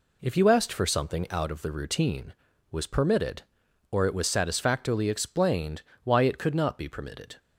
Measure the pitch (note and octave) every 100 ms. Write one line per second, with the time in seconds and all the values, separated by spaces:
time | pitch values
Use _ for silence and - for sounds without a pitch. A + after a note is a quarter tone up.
0 | _ _ B2+ F3 G3 A#3 - - F2+ -
1 | D2 E2 - F2+ D#2 E2 E2+ D2+ D2 -
2 | D#3 C#2 D#2 - _ _ _ D#2+ - -
3 | D3 A3 - - _ _ _ _ _ G2+
4 | F#2+ F#2 E2+ G#2+ E2+ - B2+ B2+ - A2
5 | G#2+ G#2+ - - F#3 G2 D#2 D2+ _ _
6 | B2 A#2+ C3 - D#3+ D3+ D3 - E2 -
7 | C#2 - - - _